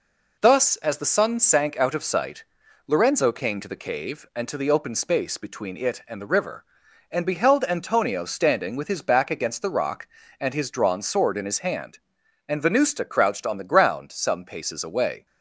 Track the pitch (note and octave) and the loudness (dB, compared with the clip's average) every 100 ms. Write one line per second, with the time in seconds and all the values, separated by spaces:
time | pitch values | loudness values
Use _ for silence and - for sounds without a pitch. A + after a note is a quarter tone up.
0 | _ _ _ _ A3 C4+ - - D#3 C#3+ | _ _ _ _ 6 6 4 0 -2 -2
1 | D3 - A3 A#3 - D3 D3 D3 C3 D3 | -2 2 2 2 4 4 2 0 0 0
2 | - F#2 C2+ D2+ - _ _ _ - D3+ | -2 -2 -2 -12 -20 _ _ _ -2 2
3 | A#3+ D4 C3 - A#2+ G2+ F#2 F#2+ - D#2 | 4 4 0 0 -4 -4 -8 -10 -6 -6
4 | E2+ D3+ - A#2+ A#2+ C#3+ C#3 D3+ D3 A2 | -6 -10 -10 -8 -6 -2 2 2 2 -6
5 | - E3 F2 - G#2 - G2+ F#2 B2 - | 0 0 0 -8 -12 -10 -10 -2 -4 -4
6 | - G#2+ G#2 F#3 C#3+ - _ _ _ _ | -12 -12 0 0 -2 -14 _ _ _ _
7 | _ F3 F3 E3 B3 C#4 F3 F3 - A3+ | _ -4 -2 2 4 4 2 -2 0 0
8 | E3+ F#2 F2 - D#3+ A2+ F2+ B2+ D3 F3+ | 0 -2 -4 0 2 2 -2 -6 -4 -4
9 | - B2 C#3 D#3+ A#2 - G3 C3 D2 - | 2 2 2 -2 -4 -4 -4 -2 -2 -6
10 | - - - _ C3+ C#3+ C3 - G2+ F#2 | -14 -20 -20 _ -4 -4 -6 2 2 2
11 | - G3+ C#3 G2 G2 G#2+ F#3 A#2+ B1 - | -2 0 2 0 -4 -4 -4 -6 -10 -18
12 | _ _ _ _ - D3 D#3 A3 D4 - | _ _ _ _ -6 -2 2 2 2 0
13 | G2+ - G2+ G2+ A2+ G2+ F#2+ E3+ D3 D2 | -2 2 2 2 -6 -6 2 4 4 0
14 | C#2+ - - F2+ F2+ E2+ D#2 E2 E2 G#2 | -10 -6 -4 -4 -6 -10 -10 -10 -6 -2
15 | G#2+ A#1 _ _ | -2 -4 _ _